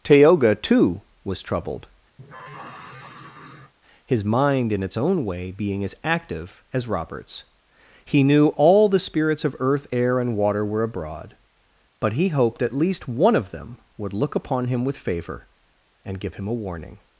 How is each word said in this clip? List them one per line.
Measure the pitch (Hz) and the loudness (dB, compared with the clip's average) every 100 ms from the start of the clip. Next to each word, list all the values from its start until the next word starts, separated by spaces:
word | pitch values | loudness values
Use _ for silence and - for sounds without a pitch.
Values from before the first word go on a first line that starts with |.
Tayoga | - 143 147 175 113 | 8 8 10 8 4
too | 104 - 247 127 95 _ _ | 2 2 4 4 0 _ _
was | 101 92 | -8 -8
troubled, | - 90 76 64 - _ _ - - - - 143 - - - 135 147 - - - - - - _ _ _ _ | -4 -6 -4 -10 -14 _ _ -20 -20 -20 -18 -16 -18 -18 -20 -20 -20 -20 -20 -20 -20 -20 -20 _ _ _ _
his | 120 | -2
mind | 101 117 143 135 117 | 2 2 2 0 0
in | 101 | -2
its | 95 110 | -2 -2
own | 147 190 107 | -2 -2 -2
way | 90 90 | -6 -10
being | 98 101 98 | -6 -4 -4
as | 98 - | -6 -6
active | 147 170 - 82 87 - _ | -4 -4 -4 -10 -10 -18 _
as | 131 120 | -6 -4
Robert's. | 92 80 71 - - - _ _ _ _ _ - | -6 -6 -12 -14 -18 -20 _ _ _ _ _ 0
He | 143 | 2
knew | 135 147 151 | 4 6 4
all | - 151 202 214 | 4 4 6 4
the | 185 | 2
spirits | - 160 156 151 | -2 -4 -2 -2
of | 147 - | -4 -2
earth, | 131 143 - | -2 -2 -2
air | 123 123 127 | -2 0 0
and | 123 | -2
water | 107 104 104 | 0 0 0
were | 104 107 | -2 -2
abroad, | 110 95 78 78 - _ _ _ _ _ _ _ | -4 -6 -10 -10 -14 _ _ _ _ _ _ _
but | 110 | -2
he | 117 185 | 0 0
hoped | 147 120 - | 2 0 0
at | 120 | -4
least | 127 175 185 - | 0 -2 -2 -6
one | 117 202 190 | 2 2 2
of | 98 | -2
them | 73 73 123 _ - | -12 -14 -18 _ -10
would | 101 | -8
look | 101 147 | -4 -4
upon | - - 127 123 | -4 -4 -4 -2
him | 123 | -2
with | 127 143 | -4 -4
favor, | - 85 - 64 _ _ _ _ _ _ | -4 -6 -6 -14 _ _ _ _ _ _
and | 101 95 | -10 -8
give | 95 | -8
him | - 101 | -8 -6
a | |
warning. | 117 98 85 76 101 _ | -6 -6 -8 -12 -18 _